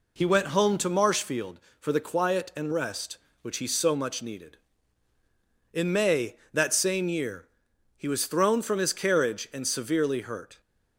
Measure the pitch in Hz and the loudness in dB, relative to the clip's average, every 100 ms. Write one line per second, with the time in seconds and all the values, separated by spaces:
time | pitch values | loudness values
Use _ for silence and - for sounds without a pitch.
0 | _ - 175 196 190 175 208 196 180 185 | _ -2 4 4 4 4 4 2 0 4
1 | 208 180 - 127 95 87 _ _ - 147 | 4 2 -2 -6 -6 -12 _ _ -2 -2
2 | - 170 180 185 180 - 151 160 123 101 | 0 -2 2 0 -2 -8 -4 -2 -4 -6
3 | - - _ _ 117 - 127 - 160 147 | -10 -14 _ _ -10 -6 -4 0 2 0
4 | 131 - 117 101 82 _ _ _ _ _ | -4 -6 -10 -12 -16 _ _ _ _ _
5 | _ _ _ _ _ _ _ 165 175 190 | _ _ _ _ _ _ _ -4 0 2
6 | 214 151 113 - _ 151 147 - 190 190 | 2 2 0 -8 _ 0 2 2 0 0
7 | 180 170 127 92 _ _ _ _ _ _ | -2 -2 -4 -8 _ _ _ _ _ _
8 | 143 135 - 156 196 233 - 202 180 - | -4 -2 0 2 4 4 0 0 0 0
9 | 190 175 127 107 - 139 127 - 117 160 | 2 4 2 -2 -10 -6 -4 -4 0 0
10 | 147 131 107 107 - - _ _ _ | 2 0 -4 -10 -10 -20 _ _ _